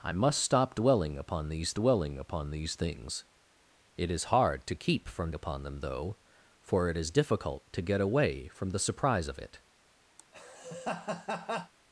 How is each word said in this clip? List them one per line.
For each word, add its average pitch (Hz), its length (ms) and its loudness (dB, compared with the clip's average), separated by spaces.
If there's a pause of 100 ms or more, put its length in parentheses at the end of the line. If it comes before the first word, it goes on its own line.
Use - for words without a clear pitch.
I 85 80 -2
must 110 280 4
stop 131 360 4
dwelling 98 420 4
upon 76 320 -4
these 80 260 -2
dwelling 104 440 2
upon 73 340 -4
these 78 240 -4
things. - 480 -6 (720)
It 87 120 -2
is 85 160 -2
hard 98 400 4
to 87 100 -4
keep - 320 0
from 82 260 -4
upon 71 300 -6
them, 71 160 -8
though; 69 380 -6 (440)
for 90 280 2
it 82 80 -2
is 78 140 -2
difficult 90 640 0
to - 80 -4
get 98 200 2
away 98 460 2
from - 220 -6
the 95 100 -2
surprise 104 480 0
of 71 100 -8
it. - 240 -14 (2250)